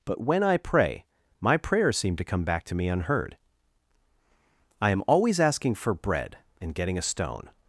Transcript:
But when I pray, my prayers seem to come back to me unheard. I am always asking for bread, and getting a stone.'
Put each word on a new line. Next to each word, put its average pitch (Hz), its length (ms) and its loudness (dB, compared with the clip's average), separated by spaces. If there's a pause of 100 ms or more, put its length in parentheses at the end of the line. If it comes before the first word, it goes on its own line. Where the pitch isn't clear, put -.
But - 160 -4
when 160 220 2
I 190 140 4
pray, 113 480 0 (340)
my 131 180 4
prayers 180 400 2
seem 92 200 0
to 90 80 -4
come 90 180 -2
back 82 220 0
to 90 100 -6
me 90 120 0
unheard. 90 500 -2 (1400)
I 104 100 4
am 98 160 0
always 190 320 4
asking 143 360 2
for 110 180 -2
bread, 82 440 -4 (240)
and 80 120 -6
getting 90 240 -2
a 85 40 -4
stone.' 62 480 -6 (200)